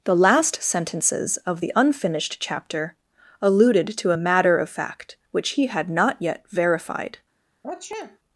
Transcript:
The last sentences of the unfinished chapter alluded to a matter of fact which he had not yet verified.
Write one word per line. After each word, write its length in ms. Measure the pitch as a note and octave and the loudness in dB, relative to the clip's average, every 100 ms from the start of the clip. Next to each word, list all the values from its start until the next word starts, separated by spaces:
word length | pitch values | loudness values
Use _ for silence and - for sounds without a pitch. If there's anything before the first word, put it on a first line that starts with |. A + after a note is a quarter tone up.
The 120 | - | 2
last 480 | F3+ F#3 C#4 D#4+ - | 4 6 4 2 -4
sentences 720 | - F3+ E3 E3+ - - - - | -4 -4 -4 -2 -2 -2 -4 -4
of 160 | - E3+ | -4 -4
the 140 | E3+ | 0
unfinished 640 | G#3+ C#4 C#4 F3+ D#3 - - | 2 2 2 -2 -2 -6 -8
chapter 560 | - C#3+ _ D#3 D#3 _ _ _ _ _ | -8 -8 _ -8 -8 _ _ _ _ _
alluded 560 | G3+ G3 B3 G3+ D#3+ G#3+ | 2 6 6 6 0 -2
to 160 | F#3 | -2
a 100 | E3 | 0
matter 380 | F3 F3+ F3+ E3 | 2 4 4 2
of 100 | D#3 | 0
fact 480 | - - - - - _ | -6 -10 -12 -20 -20 _
which 200 | - - | -4 -2
he 180 | - B3+ | -2 -2
had 200 | G3+ E3+ | -2 -2
not 280 | E3 A3+ - | 0 0 0
yet 240 | E3+ - _ | -6 -6 _
verified. 680 | F#3 F3 D#3+ - - - - _ _ _ _ - F4+ - A4 D4 _ _ | -2 0 0 -4 -8 -8 -12 _ _ _ _ -14 -14 -12 -12 -12 _ _